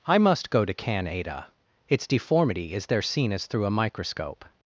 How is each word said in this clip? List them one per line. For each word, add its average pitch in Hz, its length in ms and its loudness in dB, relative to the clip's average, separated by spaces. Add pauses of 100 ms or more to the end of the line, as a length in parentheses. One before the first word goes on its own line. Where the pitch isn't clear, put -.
I 175 100 6
must 202 320 4
go 110 160 4
to 98 80 -4
Can 95 340 -2
ada. 85 400 -6 (400)
Its - 200 0
deformity 113 680 0
is 98 140 -6
there 110 140 0
seen 127 300 -2
as 98 140 -4
through 107 200 -2
a 101 60 0
microscope." 98 760 -4 (200)